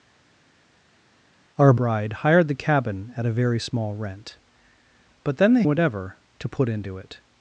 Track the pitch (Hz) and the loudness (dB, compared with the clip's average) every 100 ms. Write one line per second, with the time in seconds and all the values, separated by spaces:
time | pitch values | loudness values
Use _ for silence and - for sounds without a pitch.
0 | _ _ _ _ _ _ _ _ _ _ | _ _ _ _ _ _ _ _ _ _
1 | _ _ _ _ _ - 139 123 120 110 | _ _ _ _ _ 4 6 6 2 -2
2 | 107 107 151 175 156 135 - 147 120 98 | -4 -2 4 4 2 -4 0 0 0 -8
3 | 107 - 117 110 123 117 - 120 107 104 | -10 -4 -2 0 0 -2 -4 -6 -4 -8
4 | 107 95 113 - _ _ _ _ _ _ | -10 -12 -20 -20 _ _ _ _ _ _
5 | _ _ - 131 202 247 147 147 165 104 | _ _ -6 0 4 4 2 2 0 -2
6 | 92 - _ _ - - 120 110 101 95 | -10 -14 _ _ -10 -2 -2 -2 -8 -12
7 | - - _ _ | -16 -20 _ _